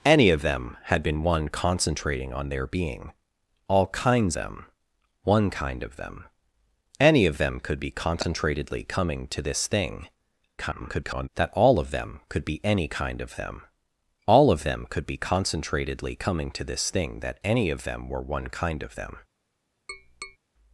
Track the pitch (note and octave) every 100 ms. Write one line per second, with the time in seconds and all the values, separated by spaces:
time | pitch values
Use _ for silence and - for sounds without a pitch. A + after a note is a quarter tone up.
0 | C#3+ D#3 G#2 D#2 D2+ C2+ A#1+ - - F2
1 | D#2+ D2+ E2 D#2+ D2+ - F2 F2+ - D2
2 | D2+ C2 C2 C2 C#2+ C2+ C2 F2+ D#2+ B1
3 | - _ _ _ _ _ - G2 F#2 -
4 | B2+ B2 G2 C#2 G1+ G1+ - _ _ _
5 | _ _ - G#2+ G2 - C#2 B1+ - -
6 | G1+ G1+ - _ _ _ _ _ _ _
7 | D3+ D3+ F2+ C#2+ C#2+ B1+ - C#2+ C#2 -
8 | E2 E2+ F2 D#2+ D#2 D2 C#2 B1 - -
9 | F2+ C2+ B1+ - C#2+ C2+ - G#2 D2 G1+
10 | - _ _ _ _ - - - - F2
11 | - C2 C2+ - E2+ F#2 B2 G#2+ C#2 B1+
12 | A1 - _ F#2+ D2+ D2+ G#2 G2+ D2+ -
13 | C2+ B1 B1 - G1+ G1+ - _ _ _
14 | _ _ - A#2 D3 D#2+ D2+ A#1+ A#1 -
15 | - C2+ - F#2 F#2+ D#2+ - D2+ C#2 C2
16 | B1+ B1 - F2 C#2 - C2 B1 - G2
17 | D2 A1+ B1 - - B2 F#2 C2+ - A#1+
18 | B1 C2 C2 C#2+ C2 - E2+ D#2 - -
19 | G1+ - _ _ _ _ _ _ - -
20 | _ _ - _ _ _ _